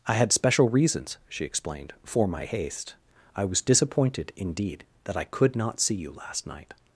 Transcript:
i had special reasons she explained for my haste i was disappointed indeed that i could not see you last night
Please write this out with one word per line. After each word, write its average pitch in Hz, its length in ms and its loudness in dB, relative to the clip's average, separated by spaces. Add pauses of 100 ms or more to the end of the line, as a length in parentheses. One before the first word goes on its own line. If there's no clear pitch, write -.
i 117 80 2
had 113 180 4
special 127 360 4
reasons 127 480 0 (120)
she - 160 -6
explained 71 480 -8 (100)
for 110 240 2
my 82 180 -4
haste - 500 -8 (400)
i 101 100 -2
was 92 160 0
disappointed 131 720 2
indeed 90 480 -6 (200)
that 92 140 -4
i 82 60 -2
could - 320 2
not 113 240 -2
see - 160 0
you 78 160 -8
last - 360 -12
night 71 260 -14 (220)